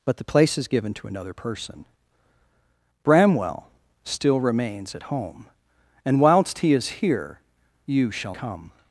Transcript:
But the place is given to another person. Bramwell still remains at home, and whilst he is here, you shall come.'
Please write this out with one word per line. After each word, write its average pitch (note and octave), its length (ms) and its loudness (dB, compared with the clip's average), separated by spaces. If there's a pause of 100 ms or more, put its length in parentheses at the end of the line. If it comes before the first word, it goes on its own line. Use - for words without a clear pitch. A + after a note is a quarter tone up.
But B2+ 120 -2
the - 60 -14
place D3+ 340 2
is C#3 100 -6
given G#2+ 280 -2
to - 120 -16
another F#2+ 260 -10
person. G2 520 -12 (1200)
Bramwell D3+ 680 4 (340)
still C3+ 360 0
remains A#2 540 -4
at A2 100 -16
home, A#2+ 420 -8 (580)
and C3+ 160 2
whilst E3 400 4
he D#3+ 120 4
is C3 160 2
here, F#2+ 520 -4 (460)
you C3+ 240 0
shall G2 240 -10
come.' F2+ 400 -12 (180)